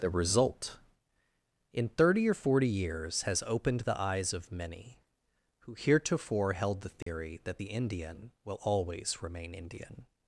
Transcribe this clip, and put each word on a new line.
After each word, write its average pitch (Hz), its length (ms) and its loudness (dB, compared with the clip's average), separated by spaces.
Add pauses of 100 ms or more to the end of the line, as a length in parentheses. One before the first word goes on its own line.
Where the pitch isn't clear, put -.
The 92 80 2
result 87 680 2 (920)
in 120 140 -2
thirty 185 400 6
or 214 60 4
forty 135 340 4
years 82 640 -2
has 92 160 0
opened 117 360 0
the 113 200 -2
eyes 95 320 0
of 90 180 -8
many 90 520 -10 (560)
who 113 160 -14
heretofore 107 800 2
held 98 280 0
the - 140 -10
theory 80 480 -8
that 90 160 -8
the 101 160 -8
Indian 101 580 -6 (140)
will 101 180 -8
always 92 600 0
remain 85 300 -8
Indian. 90 520 -14 (240)